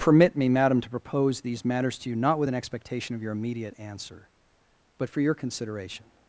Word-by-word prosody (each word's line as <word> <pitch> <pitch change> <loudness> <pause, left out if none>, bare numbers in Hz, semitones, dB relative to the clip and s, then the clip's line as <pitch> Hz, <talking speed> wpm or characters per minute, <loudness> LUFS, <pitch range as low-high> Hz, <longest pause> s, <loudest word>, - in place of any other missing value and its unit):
Permit 165 +2 +8
me, 135 -3 +2
Madam, 130 -1 +5
to 115 - -12
propose 135 +2 -1
these 120 -1 -6
matters 125 0 -1
to 130 - -8
you 120 - -4
not 145 +7 +3
with 145 -2 +1
an 130 - -1
expectation 120 0 -6
of 115 - -7
your 110 -1 -5
immediate 115 0 -6
answer; 105 -2 -13 0.7
but - - -4
for - - -3
your 150 +2 +3
consideration. 115 -8 -8
125 Hz, 200 wpm, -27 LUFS, 115-135 Hz, 0.7 s, Permit